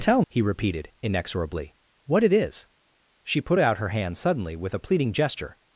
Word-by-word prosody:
"Tell," 235 +2 +5
he 120 - 0
repeated, 100 -6 -2
inexorably, - - -3 0.3
"what 190 +9 +4
it 220 - +6
is." 210 +2 +2 0.6
She - - +1
put 180 +1 +2
out 115 - +4
her 105 -2 -3
hand 95 -4 -3
suddenly 105 - 0
with 95 +3 -6
a - - -3
pleading 140 - 0
gesture. 150 0 -1
115 Hz, 175 wpm, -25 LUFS, -, 0.6 s, it